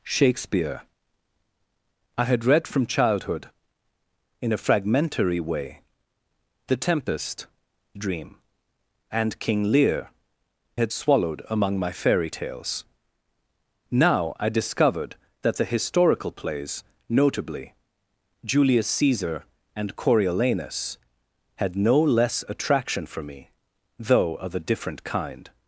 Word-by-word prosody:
Shakespeare 130 -4 +1 1.4
I 120 - +2
had 125 -2 +1
read 150 +6 +5
from 135 -3 +1
childhood, - - 0 0.9
in 115 - -1
a 110 - +2
fragmentary 105 - +1
way. 75 -5 -5 0.9
"The 130 - +2
Tempest," 150 +1 -2 0.5
Dream," 95 -6 -6 0.7
and 110 -1 -1
"King 105 -2 0
Lear," 140 +7 +3 0.7
had 115 -2 0
swallowed 90 - +1
among 100 -3 0
my 90 -1 -2
fairy 85 -2 +1
tales. - - -6 1.0
Now - - +3
I 110 - 0
discovered 110 0 +1 0.3
that - - +1
the - - 0
historical 165 +9 +2
plays, 70 0 -6 0.3
notably, 140 +4 0 0.7
"Julius 130 -6 +4
Caesar" 100 - +1 0.3
and 105 -2 -5
"Coriolanus," 100 - +1 0.6
had 95 -1 -3
no 115 +8 +5
less 120 -6 +3
attraction - - -1
for 80 - -8
me, 70 -2 -14 0.5
though 80 -1 +3
of 95 -1 -8
a 90 - -4
different - - -3
kind. - - -5
110 Hz, 105 wpm, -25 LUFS, 90-130 Hz, 1.4 s, read